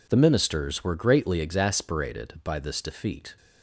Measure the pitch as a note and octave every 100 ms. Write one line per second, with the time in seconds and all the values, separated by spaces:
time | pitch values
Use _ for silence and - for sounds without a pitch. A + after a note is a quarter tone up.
0 | _ A#2 D#3+ A#2+ - D#2+ C#2+ - F#2 E2
1 | A2 D3 F#2+ F2 D#2 F2+ G2+ - - D#2
2 | C2 A1+ - D#2+ - D2+ D2 - - -
3 | A2 - - - _ _